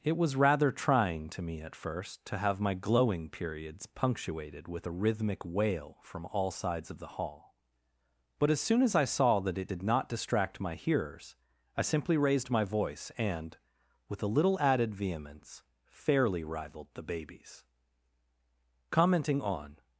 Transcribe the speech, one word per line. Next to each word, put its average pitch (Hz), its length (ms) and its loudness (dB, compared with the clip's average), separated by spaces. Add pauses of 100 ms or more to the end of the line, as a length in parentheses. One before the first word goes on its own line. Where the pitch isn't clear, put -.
It 165 140 0
was 160 180 2
rather 139 360 6
trying 90 580 2
to - 140 -8
me 82 180 -6
at 80 140 -10
first - 520 -8
to 104 120 -4
have 98 200 0
my 101 160 0
glowing 95 540 2
periods 80 580 -8
punctuated 80 800 -4
with 85 220 -6
a 85 60 -4
rhythmic 104 520 -2
wail 87 580 -2
from 85 240 -10
all 95 260 -2
sides 85 400 -4
of 82 80 -12
the 87 180 -12
hall; 76 380 -8 (800)
but 147 100 2
as 151 120 2
soon 240 240 4
as 220 100 2
I 151 100 4
saw 120 360 4
that 92 180 -2
it 92 100 -4
did 90 160 -4
not 113 280 0
distract 107 500 -2
my 85 160 -4
hearers, 87 600 -4 (400)
I 117 40 0
simply 156 360 0
raised 139 320 2
my 110 160 2
voice, 95 520 -2
and, 82 380 -2 (540)
with 101 120 -6
a 107 60 -2
little 170 320 2
added 123 340 2
vehemence, 80 680 -8 (220)
fairly 113 580 2
rivaled 78 500 -8
the 82 100 -10
babies. 80 600 -10 (1300)
Commenting 165 520 4
on 76 380 -4 (200)